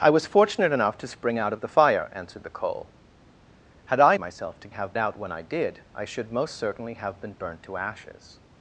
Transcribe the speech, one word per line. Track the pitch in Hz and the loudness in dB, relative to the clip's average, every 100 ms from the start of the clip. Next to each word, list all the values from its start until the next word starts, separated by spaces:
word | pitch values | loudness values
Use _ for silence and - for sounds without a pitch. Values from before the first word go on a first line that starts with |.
"I | 151 | 6
was | 156 | 4
fortunate | - 202 208 - 180 | 4 4 4 2 2
enough | 135 104 - | 4 2 0
to | 127 | -12
spring | - 120 117 | -4 -4 -2
out | 104 | -4
of | 107 | -4
the | |
fire," | 120 - 147 98 73 | 2 6 6 4 -2
answered | 98 90 - | -10 -12 -14
the | - | -16
coal. | - 90 - - _ - _ - - - - - - - | -6 -6 -6 -12 _ -20 _ -20 -20 -20 -20 -20 -20 -4
"Had | - | 6
I | 143 196 | 6 6
myself | 87 - 92 - | -2 -10 -12 -12
to | 104 | -16
have | 110 98 117 | -8 -6 -2
out | 107 101 | -2 -4
when | 98 | -10
I | 82 | -10
did, | 82 160 110 87 - | -8 -6 -6 -8 -18
I | - | -12
should | 104 - 110 | -10 -8 -6
most | 117 156 - | -4 -4 -4
certainly | 110 101 117 | -6 -6 -12
have | 110 104 92 | -8 -10 -10
been | 104 | -14
burnt | 92 92 82 | -10 -10 -10
to | - 95 | -12 -8
ashes." | 98 107 - - - - _ _ | -8 -10 -20 -20 -20 -20 _ _